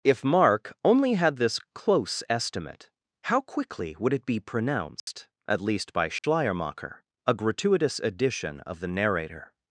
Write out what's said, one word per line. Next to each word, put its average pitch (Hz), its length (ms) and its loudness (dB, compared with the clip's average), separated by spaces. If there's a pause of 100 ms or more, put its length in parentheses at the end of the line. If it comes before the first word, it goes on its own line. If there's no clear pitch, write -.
If 135 200 4
Mark 135 600 4
only 254 300 4
had 170 220 2
this 120 240 0 (160)
close - 520 0
estimate, - 640 -4 (360)
how 247 140 0
quickly 101 600 -8
would 107 140 0
it 131 120 -4
be 113 140 -2
pronounced, 110 880 -6 (200)
at 104 140 0
least 104 320 -2
by 82 160 2
Schleiermacher, 90 960 -2 (240)
a 123 80 2
gratuitous 139 640 0
addition 92 600 -4
of 82 180 -10
the 90 80 -6
narrator! 87 680 -2 (160)